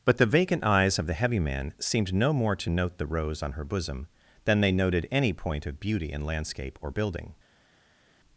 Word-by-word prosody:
But 125 - +5
the 125 - +7
vacant 170 - +3
eyes 95 -3 +5
of - - -2
the 90 - -1
heavy 120 +3 +1
man 70 -3 -3
seemed 105 -6 0
no 120 +11 +3
more 110 -8 +1
to 95 - -5
note 90 +1 -1
the 75 - -3
rose 80 -1 -4
on 75 - -4
her 75 +1 -8
bosom 75 -4 -5 0.4
than 105 -1 +5
they 100 -2 +5
noted 90 -3 +1
any 135 -5 +3
point 75 -3 -6
of 75 +1 -8
beauty 100 -8 -3
in 75 +1 -6
landscape 75 -3 -6
or - - -8
building. 105 -5 -4
90 Hz, 210 wpm, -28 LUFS, 75-105 Hz, 0.4 s, the